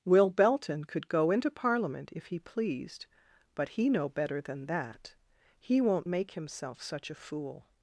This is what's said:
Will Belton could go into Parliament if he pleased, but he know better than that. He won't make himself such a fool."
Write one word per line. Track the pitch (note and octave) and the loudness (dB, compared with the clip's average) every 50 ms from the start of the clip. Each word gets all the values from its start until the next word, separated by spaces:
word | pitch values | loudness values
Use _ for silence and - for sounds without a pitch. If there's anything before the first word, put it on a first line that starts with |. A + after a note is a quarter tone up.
| _ | _
Will | F#3 F3+ F#3+ G3 F#3+ | 6 6 6 6 6
Belton | F#3 - G3 A3+ C4+ C#4 - - D3 D3+ D3+ | 6 6 6 6 6 2 -2 -6 -6 -6 -6
could | - - D#3+ - | -6 -6 -6 -4
go | _ - E3 D#3 E3 | _ 2 4 4 4
into | F#3+ A#3+ B3+ D4+ | 4 2 2 -2
Parliament | D4 - - A#3+ A#3 A#3+ G#3+ D3 C3 C3+ C#3+ - - | -4 -2 0 0 0 0 0 -2 -4 -8 -10 -10 -12
if | E3 - | -14 -10
he | - F3 E3 | -8 -10 -10
pleased, | _ - - A3+ A3+ G3+ C3+ B2 - - - - - _ _ _ _ _ _ _ _ _ _ | _ -8 -4 -4 -2 -2 -2 -4 -6 -10 -12 -16 -18 _ _ _ _ _ _ _ _ _ _
but | - C#3+ - | -6 -6 -4
he | - - A3+ C#4 | -2 0 2 2
know | C4 F3 D3 C#3 | 2 2 0 -2
better | - D3 D3+ C#3+ C#3+ C#3+ | -2 -2 -2 -2 -2 -6
than | C#3+ - C3+ C#3 C3+ | -6 -6 -8 -8 -4
that. | C#3+ E3 E3+ C3+ A2+ A2 - - - - _ _ _ _ _ _ _ _ _ | -4 -4 -4 -4 -6 -10 -16 -18 -20 -20 _ _ _ _ _ _ _ _ _
He | _ - B3 C4 | _ 2 2 4
won't | B3+ A3 F#3+ F3 - | 6 4 4 2 0
make | F3 F3+ F3+ G3 F#3+ | -2 -2 -2 -2 -4
himself | - F3 D#3 D3 - - D3 C3 B2 - | -6 -10 -10 -10 -10 -10 -10 -10 -10 -12
such | - - D#3+ C#3+ - - | -10 -10 -10 -10 -10 -12
a | D3+ | -14
fool." | - - - D3+ D3+ D3 C3+ - C#3 _ _ _ _ | -14 -12 -8 -8 -6 -6 -8 -10 -14 _ _ _ _